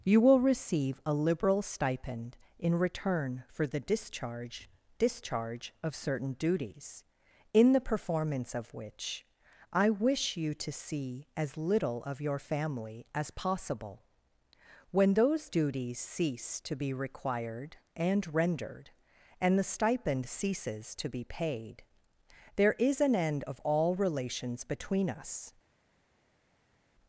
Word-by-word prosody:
You 210 +4 +8
will 265 +3 +10
receive 175 - +2
a 150 - +1
liberal 165 +6 +3
stipend 130 - -4 0.2
in 170 0 +2
return 170 -7 -1
for 155 - -2
the 150 +2 -3
discharge 120 - -4 0.3
discharge 120 - -2
of 160 -4 -4
certain 135 -2 -3
duties, 165 +8 -3 0.5
in 235 +4 +10
the 265 0 +6
performance 155 - -2
of 120 -1 -6
which, 105 -2 -7 0.5
I 195 +4 +6
wish 255 +3 +2
you 155 -2 -1
to 150 0 -5
see 135 -1 -6
as 155 -3 -3
little 155 - 0
of 140 0 -7
your 145 -1 -1
family 135 -7 -5
as 150 -1 -2
possible. 115 - -4 0.9
When 195 +1 +6
those 290 +8 +4
duties 135 -6 -1
cease 145 -9 -2
to 155 - -5
be 140 -1 -3
required 130 0 -5 0.2
and 175 0 0
rendered, 160 -7 -1 0.5
and 185 +1 +5
the 195 - +4
stipend 185 - +1
ceases 120 - -3
to - - -4
be 125 -1 -7
paid, 120 -6 -6 0.7
there 205 +1 +6
is 265 +4 +3
an 280 -5 +5
end 155 -7 0
of 140 -2 -9
all 155 +4 +3
relations 125 - -2
between 195 +5 -1
us. - - -7
155 Hz, 125 wpm, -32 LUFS, 130-195 Hz, 0.9 s, will